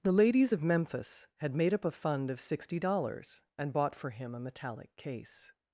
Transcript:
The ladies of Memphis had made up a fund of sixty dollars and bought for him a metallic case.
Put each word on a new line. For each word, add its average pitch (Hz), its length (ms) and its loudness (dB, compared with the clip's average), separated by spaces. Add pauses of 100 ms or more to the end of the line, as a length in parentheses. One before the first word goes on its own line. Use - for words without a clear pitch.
The 196 200 6
ladies 240 320 6
of 151 100 -2
Memphis 165 640 0 (120)
had 143 140 -2
made 170 200 4
up 208 100 -2
a 165 80 0
fund 139 380 -2
of 127 100 -4
sixty - 400 -6
dollars 185 640 -4 (160)
and 143 160 -4
bought 143 200 2
for 131 180 -8
him 120 220 -10
a 120 60 -8
metallic 123 560 -10
case. - 560 -12 (220)